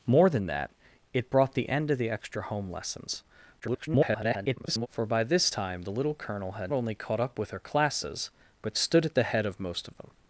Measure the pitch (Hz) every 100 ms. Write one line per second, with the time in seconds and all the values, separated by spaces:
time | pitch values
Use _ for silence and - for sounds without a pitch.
0 | - 135 185 135 92 71 69 _ - _
1 | _ 127 - 135 135 - - 139 151 131
2 | 113 110 - 104 - 104 98 87 - -
3 | - - _ - - _ 110 - - 151
4 | - 104 107 104 101 123 - - 117 -
5 | 113 113 113 175 - - 95 90 92 104
6 | 147 151 - 101 95 104 92 135 117 107
7 | - 110 123 - 104 95 - 147 147 -
8 | 76 - - _ _ _ 110 - - 165
9 | 160 - 113 113 104 90 90 87 - -
10 | - _